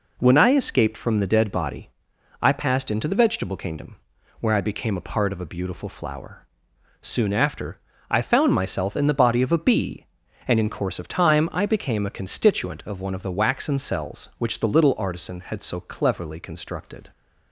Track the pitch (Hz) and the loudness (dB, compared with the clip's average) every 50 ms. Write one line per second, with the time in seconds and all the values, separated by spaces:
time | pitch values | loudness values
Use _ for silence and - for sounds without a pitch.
0 | _ _ _ - 123 123 127 143 180 240 277 285 - - - 135 113 107 - - | _ _ _ 2 4 6 6 6 6 6 4 2 0 0 2 2 2 2 0 -2
1 | - 120 110 104 101 92 110 110 113 107 - 90 80 71 69 - - - _ _ | -2 0 2 2 2 4 4 2 2 2 -2 -4 -4 -4 -6 -8 -14 -16 _ _
2 | _ _ _ _ _ _ - _ - 127 143 - - 139 127 131 - - 107 110 | _ _ _ _ _ _ -8 _ 0 0 2 2 -2 0 0 0 0 -2 -2 -2
3 | 113 151 190 202 233 220 - - - 90 95 - - 92 80 78 - - - - | 0 0 2 2 2 2 2 -2 -4 -4 -4 -4 -4 -6 -6 -6 -10 -14 -16 -20
4 | _ _ _ _ _ _ _ - - 110 110 104 90 107 101 - - 113 101 90 | _ _ _ _ _ _ _ -4 0 2 2 2 0 -2 -4 -2 -2 -2 -2 -2
5 | - - - 110 104 98 95 85 90 78 - 85 90 90 92 - - 98 - - | -4 -2 0 0 0 0 -2 -4 -8 -8 -6 -6 -6 -6 -6 -8 -10 -10 -10 -8
6 | 85 71 69 65 50 50 - - _ _ _ _ _ _ _ _ _ _ _ _ | -8 -8 -8 -8 -10 -14 -16 -20 _ _ _ _ _ _ _ _ _ _ _ _
7 | - - - 123 110 98 101 110 139 147 - - 82 78 - _ _ _ _ _ | -14 -6 -2 0 0 2 2 2 0 0 -2 -6 -8 -10 -10 _ _ _ _ _
8 | _ _ - 117 123 - - 262 311 285 156 98 95 - - 98 92 101 - - | _ _ 0 0 2 4 2 4 4 4 4 2 2 0 0 0 -2 0 0 0
9 | 143 143 143 - 127 120 117 120 127 131 165 165 - 254 233 151 95 85 - - | 0 2 4 4 4 4 6 2 2 2 0 2 2 2 2 2 0 -2 -6 -10
10 | _ _ _ _ _ _ _ _ - - 120 110 110 104 - - 104 95 - - | _ _ _ _ _ _ _ _ 0 2 2 2 2 0 -2 -2 -4 -4 -4 -6
11 | 110 - - - 180 160 151 151 156 170 - 170 208 202 220 208 - 139 113 104 | -10 -6 0 2 4 4 4 4 2 0 -2 -4 0 0 -2 -2 0 -2 0 0
12 | 101 98 - - 95 - - - - 214 185 - - 90 82 73 - - 101 90 | 0 -2 -4 -6 -4 -2 -2 4 4 4 4 4 -6 -6 -8 -8 -8 -8 -6 -4
13 | 95 95 95 92 - 98 90 90 107 117 135 - - - 139 135 - - 95 80 | -4 -4 -4 -4 -4 -4 0 0 0 0 0 -2 -2 -2 -2 -2 0 -2 -2 -2
14 | 73 73 - - - - _ _ 117 110 - - - 104 104 123 135 143 - - | -2 -6 -10 -14 -16 -16 _ _ -4 -2 -2 -2 -2 2 4 4 4 4 2 2
15 | 104 95 87 90 - - 92 90 - - 110 104 - - - 90 _ - - - | -2 -4 -2 -4 -4 -6 -6 -10 -8 -8 -8 -6 -6 -6 -6 -6 _ -10 -6 -2
16 | - 131 110 - 87 78 78 82 - - 82 - - - 90 80 - _ - - | 0 0 0 -2 -6 -8 -8 -10 -10 -10 -10 -10 -8 -8 -8 -10 -8 _ -16 -16
17 | - - _ _ _ _ _ _ _ _ | -16 -20 _ _ _ _ _ _ _ _